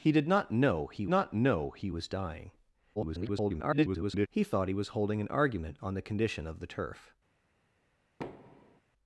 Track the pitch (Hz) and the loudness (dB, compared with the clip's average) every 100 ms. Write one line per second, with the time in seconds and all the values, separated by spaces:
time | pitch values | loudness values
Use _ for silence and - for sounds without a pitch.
0 | 156 151 147 196 - 110 135 82 73 - | 6 4 4 2 2 4 4 4 -2 -4
1 | 104 190 - 104 131 92 71 - 98 85 | 0 2 2 2 4 4 0 -4 -6 -4
2 | - 95 92 78 95 _ _ _ _ 107 | -4 -4 -4 -8 -14 _ _ _ _ -6
3 | 80 80 98 101 104 82 139 151 151 87 | -4 -4 -2 0 0 0 0 2 2 0
4 | 101 92 104 - - 104 92 98 101 110 | 0 0 0 0 0 0 0 -2 -2 -2
5 | 104 107 104 135 147 104 80 - 95 95 | 0 0 -2 0 0 0 -6 -8 -6 -6
6 | - 104 110 - 80 80 85 - 71 - | -4 0 0 -2 -8 -10 -10 -8 -8 -10
7 | - _ _ _ _ _ _ _ _ _ | -20 _ _ _ _ _ _ _ _ _
8 | _ _ - - - - - _ _ _ | _ _ -14 -14 -20 -20 -20 _ _ _